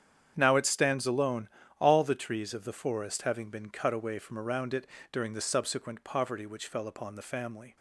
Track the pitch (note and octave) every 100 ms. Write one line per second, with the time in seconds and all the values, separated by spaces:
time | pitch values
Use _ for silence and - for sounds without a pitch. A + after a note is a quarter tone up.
0 | _ _ _ - C3+ C3+ C3+ - C#3 C3+
1 | B2 B2 C#3 A#2+ G#2 - - _ C#3+ D#3
2 | C#3+ B2+ - A2+ G#2 A2+ G#2 - C#3 A2
3 | G#2 - B2 A2+ G#2+ G#2+ G#2+ - C3+ A#2
4 | A2 G#2+ - A2+ A2 B2+ B2+ C3 - -
5 | - C3 A2+ G#2+ - C3 - B2+ - A2+
6 | - C#3 B2+ A2 G#2 A2 - A#2+ G#2+ -
7 | G#2+ G#2 - B2+ A#2+ A2 B2 _